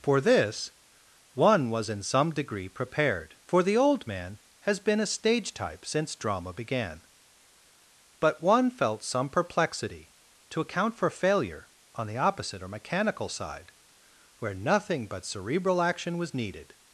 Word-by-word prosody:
For 140 Hz, -1 st, +4 dB
this, 245 Hz, -, +3 dB, 0.6 s
one 200 Hz, -, +6 dB
was 115 Hz, -1 st, -2 dB
in 105 Hz, -2 st, -5 dB
some 135 Hz, -, +3 dB
degree 115 Hz, -, -5 dB
prepared, 130 Hz, +5 st, -1 dB
for 180 Hz, +1 st, +5 dB
the 200 Hz, +4 st, +3 dB
old 275 Hz, -, +4 dB
man 95 Hz, 0 st, -8 dB, 0.2 s
has 205 Hz, -1 st, 0 dB
been 215 Hz, +1 st, +2 dB
a 215 Hz, -, +1 dB
stage 225 Hz, +1 st, +1 dB
type -, -, -8 dB
since 155 Hz, 0 st, -2 dB
drama 95 Hz, -, -4 dB
began; 115 Hz, -, -5 dB, 1.1 s
but 155 Hz, -1 st, +3 dB
one 230 Hz, +8 st, +5 dB
felt 110 Hz, -, -1 dB
some 125 Hz, +2 st, -1 dB
perplexity 140 Hz, -, -1 dB, 0.3 s
to 160 Hz, -, -2 dB
account 220 Hz, +8 st, -1 dB
for 180 Hz, -6 st, +1 dB
failure 185 Hz, -, 0 dB, 0.3 s
on 115 Hz, -, -5 dB
the 105 Hz, +2 st, -8 dB
opposite 165 Hz, -, 0 dB
or 90 Hz, -, -11 dB
mechanical 105 Hz, +1 st, -2 dB
side, -, -, -9 dB, 0.6 s
where 100 Hz, -, -5 dB
nothing 175 Hz, -, 0 dB
but 95 Hz, -3 st, -10 dB
cerebral 175 Hz, -, 0 dB
action 175 Hz, 0 st, 0 dB
was 170 Hz, -3 st, -5 dB
needed. 115 Hz, -7 st, -7 dB
150 Hz, 150 wpm, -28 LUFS, -, 1.1 s, one